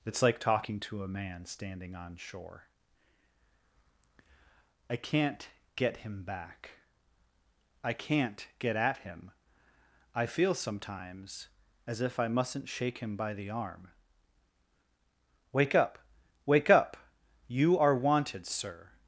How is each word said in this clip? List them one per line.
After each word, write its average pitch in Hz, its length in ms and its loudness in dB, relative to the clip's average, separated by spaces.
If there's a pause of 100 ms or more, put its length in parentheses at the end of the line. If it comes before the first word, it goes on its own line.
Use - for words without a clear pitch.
It's - 160 -2
like 120 180 6
talking 107 420 0
to 104 220 -8
a 95 40 -8
man 95 380 -8
standing 92 500 -12
on 87 220 -12
shore. 90 460 -14 (2250)
I 123 60 -2
can't 147 520 -2 (280)
get 120 220 0
him 101 260 -10
back. 87 480 -12 (1120)
I 120 100 -2
can't 127 540 -2 (120)
get 117 160 0
at 120 240 0
him. 90 320 -14 (840)
I 120 120 2
feel 180 280 2
sometimes 95 960 -8 (400)
as 113 140 -4
if 127 180 -2
I 117 80 2
mustn't 127 420 -2
shake 123 300 -4
him 107 160 -6
by 107 180 -4
the 101 160 -8
arm: 92 400 -8 (1600)
"Wake 139 220 4
up! - 240 6 (460)
Wake 147 240 6
up! - 280 8 (500)
You 156 320 4
are 143 180 6
wanted, 131 520 0
sir 87 420 -8 (180)